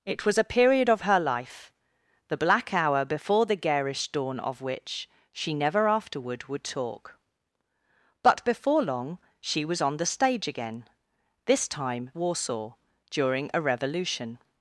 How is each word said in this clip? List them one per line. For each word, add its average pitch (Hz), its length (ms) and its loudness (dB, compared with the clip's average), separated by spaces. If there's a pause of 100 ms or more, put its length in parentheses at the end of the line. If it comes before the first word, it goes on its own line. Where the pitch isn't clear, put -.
It - 220 -6
was 208 120 4
a 240 300 4
period 262 220 4
of 220 120 4
her 190 180 4
life 127 520 -4 (560)
the 160 100 -2
black 196 360 2
hour 147 320 2
before 202 400 2
the 208 120 0
garish 143 500 0
dawn 131 320 -4
of 127 220 -6
which - 460 -8 (260)
she - 200 -4
never 156 340 2
afterward 135 580 -4
would 139 180 -8
talk. 117 540 -8 (1040)
But - 220 6
before 277 380 2
long 139 360 -4 (200)
she - 260 -4
was 170 160 -4
on 147 160 0
the 170 80 -2
stage 254 420 0
again; 117 400 -8 (580)
this 269 220 2
time 127 480 -6
Warsaw, 131 580 -4 (380)
during 135 420 0
a 165 80 0
revolution. 135 800 -4 (220)